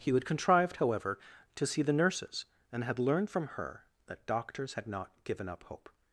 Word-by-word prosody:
He 140 - +1
had 130 0 +4
contrived, 180 +3 +5
however, 100 -4 +1 0.3
to 140 - -1
see 150 +2 +2
the 150 0 +3
nurses, 180 +5 +2 0.3
and 120 0 -3
had 125 0 -2
learned 145 +11 +3
from 185 -5 -1
her - - -8 0.2
that - - -12
doctors 115 +4 -3
had 115 -1 -7
not 95 -3 -6
given - - -4
up - - -11
hope. - - -15
135 Hz, 195 wpm, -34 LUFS, 115-165 Hz, 0.3 s, contrived